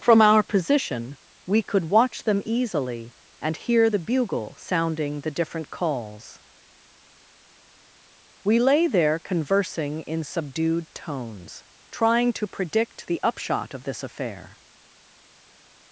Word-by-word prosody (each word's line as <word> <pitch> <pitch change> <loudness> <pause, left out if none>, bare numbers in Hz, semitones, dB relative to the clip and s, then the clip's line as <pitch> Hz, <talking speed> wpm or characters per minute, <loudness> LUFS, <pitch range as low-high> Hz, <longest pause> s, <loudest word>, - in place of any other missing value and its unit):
From 230 -2 +8
our 215 0 +8
position 170 - 0 0.3
we 210 +4 +3
could 190 -6 -1
watch 230 +4 +4
them 205 -3 +2
easily 145 - -2 0.3
and 155 +1 -1
hear 225 +5 +3
the 210 -2 +1
bugle 220 - -2
sounding 160 -4 -2
the 155 - -4
different 165 0 -4
calls. 120 - -5 2.0
We 220 +4 +4
lay 285 +7 +5
there 160 - +3
conversing 165 -3 -1
in 160 +1 -4
subdued 160 +1 -2
tones, 115 - -9 0.3
trying 235 +2 +3
to 210 - -3
predict 200 +4 -3
the 340 -1 -3
upshot - - -1
of - - -10
this - - -6
affair. - - -9
170 Hz, 115 wpm, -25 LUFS, 150-225 Hz, 2.0 s, From